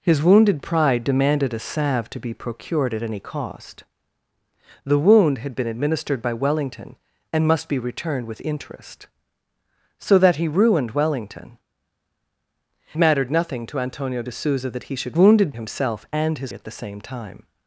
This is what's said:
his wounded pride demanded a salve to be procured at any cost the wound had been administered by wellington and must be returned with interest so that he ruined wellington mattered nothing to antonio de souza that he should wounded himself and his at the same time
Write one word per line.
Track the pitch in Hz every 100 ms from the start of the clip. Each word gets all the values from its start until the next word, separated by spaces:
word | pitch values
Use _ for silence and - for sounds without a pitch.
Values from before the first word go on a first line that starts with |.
his | - 151
wounded | 160 208 214 151
pride | - 165 151 120
demanded | 120 131 139 147 135
a | 113
salve | - 156 147 127 110
to | -
be | 117
procured | - 123 113 - 160 131
at | 110
any | 110 104
cost | - 151 113 - - - - _ _ _ _ _ _ _ _ -
the | 139 143
wound | 165 220 165 131
had | 135
been | 127 117
administered | 113 147 156 - 131
by | 120
wellington | 117 139 156 135 - - - _ _ _
and | 160 160
must | 160 -
be | 135
returned | 120 - 165 139
with | 113 110
interest | - 151 - - - - - _ _ _ _ _ _ _ _ _
so | - 196
that | 180 151
he | 165
ruined | 156 233 175 120
wellington | 127 156 139 107 - - 117 _ _ _ _ _ _ _ _ _ _ _ _ _ 160
mattered | 160 143 123
nothing | 160 170 123 113
to | 147
antonio | 127 - 135 123
de | 120
souza | - 151 139 123
that | 120
he | -
should | 131 127 139
wounded | 196 220 175
himself | 117 113 - 131 107 -
and | 151 156 147
his | 123
at | 107
the | -
same | - 110 101
time | - 127 104 107 _ _